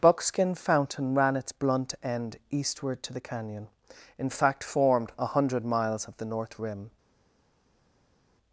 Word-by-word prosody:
Buckskin 180 +2 +6
fountain 140 -5 +1
ran 135 -1 +5
its 130 -1 -3
blunt 130 -2 0
end 120 -3 -4
eastward 140 -2 -2
to - - -6
the 125 - -7
Canyon 110 -4 -8 0.5
in 135 +1 -2
fact, 135 +1 +2
formed 130 -6 +3
a - - -1
hundred 130 -5 +1
miles 110 -2 0
of - - -17
the 110 - -7
north 110 0 -6
rim. 105 -1 -7
130 Hz, 140 wpm, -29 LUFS, 115-140 Hz, 0.5 s, Buckskin